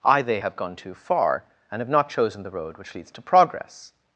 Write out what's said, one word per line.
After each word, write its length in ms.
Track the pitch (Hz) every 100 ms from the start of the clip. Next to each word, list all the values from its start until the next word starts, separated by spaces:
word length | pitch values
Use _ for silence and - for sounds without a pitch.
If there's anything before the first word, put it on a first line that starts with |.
I 200 | 120 143
they 160 | 120 107
have 180 | 101
gone 220 | - 90 90
too 180 | 95
far 480 | 92 - 175 90 65 _ _ _
and 80 | 104
have 80 | 120
not 200 | 147 143
chosen 360 | - 110 101
the 80 | 95
road 260 | 90 80 78
which 180 | 95
leads 160 | 92 82
to 100 | -
progress. 720 | - 185 165 - - - - _ _